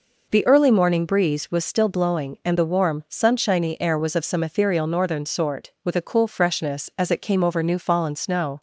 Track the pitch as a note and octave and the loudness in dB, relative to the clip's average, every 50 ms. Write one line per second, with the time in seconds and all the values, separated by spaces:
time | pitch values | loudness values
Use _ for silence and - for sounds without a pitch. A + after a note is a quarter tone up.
0 | _ _ _ _ _ _ - G#3+ - - C4+ D4 D4 C4+ A3+ G3 F3+ F3 F3 E3+ | _ _ _ _ _ _ 0 2 6 6 6 6 6 6 4 4 4 2 2 0
1 | E3+ E3 G3 G3+ F#3+ D#3 D3 D3 - - E3+ E3+ - - - - A3 G3+ - F3+ | 0 0 0 2 2 0 0 -2 -4 -4 -4 -4 -4 -2 0 0 0 0 0 -2
2 | F3+ F3 F3 D#3+ C#3 C3+ C#3 _ _ F3+ F3 E3 E3 D#3+ F3+ F#3+ F#3+ E3 D3+ D3+ | 0 0 0 -2 -4 -6 -10 _ _ -2 0 0 0 0 0 0 0 0 -2 -4
3 | - _ - - - A3+ B3+ A#3 - G#3+ F#3 F3 E3+ D#3+ D#3+ - - E3+ D#3+ D3+ | -8 _ -6 0 2 2 2 2 0 0 0 0 0 -2 -4 -2 -2 -2 0 0
4 | D#3 D#3 - E3 D#3 - - E3+ D#3+ D#3+ _ - G#3 G3+ F#3 D#3+ D#3 D#3+ E3 F3 | -2 -2 -2 -4 -4 -2 -4 -4 -4 -2 _ 0 0 2 0 0 0 0 0 0
5 | F#3 F3 E3 D3 D3 - - - E3 D3 C#3+ - - - _ _ _ F3+ - F3 | 0 0 -2 -4 -4 -6 -4 -2 -2 -2 -2 -6 -10 -18 _ _ _ -2 -2 -2
6 | - - - A3+ A3+ G#3+ - - F3+ F3 - - D#3+ D3 C#3 C#3+ - - _ - | -4 0 0 0 0 0 0 0 0 0 0 -2 -4 -4 -4 -6 -10 -12 _ -6
7 | F#3 E3+ F3 - - - G3+ F#3+ F3+ F3 E3+ E3+ D#3+ E3 F3 F3+ - - F3 F3 | -2 -2 -2 -4 -2 -2 0 2 2 0 0 0 -2 0 -2 -2 0 0 0 0
8 | E3 D3+ D3 - - - F3+ F3+ E3 C#3+ C#3 D3 | 0 -2 -4 -6 -4 -4 -2 -2 -2 -4 -6 -8